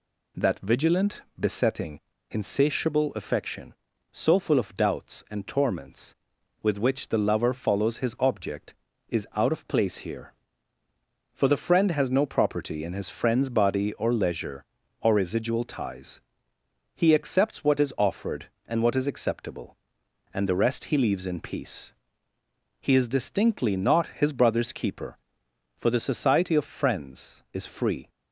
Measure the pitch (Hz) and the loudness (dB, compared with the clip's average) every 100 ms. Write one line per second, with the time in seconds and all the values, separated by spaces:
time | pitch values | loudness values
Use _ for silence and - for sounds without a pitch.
0 | _ _ _ - 98 92 98 123 160 180 | _ _ _ 0 0 0 0 2 2 2
1 | 202 - _ - 95 - 117 - 85 73 | 0 -4 _ -4 -2 2 0 0 -8 -10
2 | _ _ _ 110 98 - 147 - 165 151 | _ _ _ -6 -4 0 0 0 -2 0
3 | 151 107 - 113 - - 65 - _ _ | -2 -4 -2 -2 -2 -12 -14 -20 _ _
4 | _ - - 185 - 143 110 - 104 78 | _ -4 2 2 4 0 0 0 0 0
5 | - - - 104 - - 139 87 69 - | -8 -18 -10 -10 -4 -2 -2 -2 -10 -18
6 | - _ _ _ _ _ 107 101 117 131 | -20 _ _ _ _ _ -2 2 0 -2
7 | - 110 104 107 120 127 - 101 110 117 | -4 0 2 2 0 0 0 2 0 -2
8 | 127 - 131 117 - 73 - _ _ _ | -6 0 -2 0 -8 -10 -14 _ _ _
9 | _ 113 104 - 120 151 - 131 98 - | _ -4 -2 -2 0 -2 -2 0 0 -2
10 | 85 67 - _ _ _ _ _ _ _ | -8 -10 -14 _ _ _ _ _ _ _
11 | _ _ _ - 135 139 - 180 202 147 | _ _ _ -2 2 2 4 4 4 0
12 | 135 131 143 - 107 87 - 78 82 95 | 0 0 0 0 0 -2 -6 -6 -4 -6
13 | 98 - 117 120 135 120 101 98 104 - | -6 -2 2 2 2 2 2 2 -2 -2
14 | 113 120 90 82 78 69 _ _ _ _ | -2 2 0 -2 -8 -10 _ _ _ _
15 | 113 107 90 113 113 117 120 - 67 65 | 2 2 2 -2 -2 -4 -4 -8 -8 -10
16 | 67 - _ _ _ _ _ _ _ _ | -14 -14 _ _ _ _ _ _ _ _
17 | 165 151 - - 208 - 147 147 147 - | 4 4 4 2 2 0 0 2 0 2
18 | 104 - 90 73 - _ - 113 117 127 | 0 0 -6 -6 -8 _ -6 0 2 0
19 | 131 127 - 85 - 64 62 _ _ _ | -2 -2 -4 -4 -10 -12 -16 _ _ _
20 | _ _ _ - 98 92 113 - - 143 | _ _ _ -4 0 2 2 0 -2 0
21 | 117 95 92 87 - 90 69 - - _ | 2 0 -2 -6 -6 -8 -8 -10 -10 _
22 | _ _ _ _ _ _ _ _ - 131 | _ _ _ _ _ _ _ _ 2 2
23 | 120 131 - - 226 208 113 95 104 165 | 2 -2 -2 0 0 2 0 2 2 2
24 | 160 - 151 131 120 113 120 - 110 - | 0 -2 -2 4 2 4 -2 -2 -4 -4
25 | 65 - _ _ _ _ _ _ 120 117 | -12 -12 _ _ _ _ _ _ 0 0
26 | - 123 135 147 180 151 - - 135 92 | 0 0 2 2 2 0 -2 -2 0 0
27 | 69 65 - - _ 95 - - 117 76 | -6 -12 -12 -16 _ -8 -8 -2 -2 -2
28 | - _ _ | -8 _ _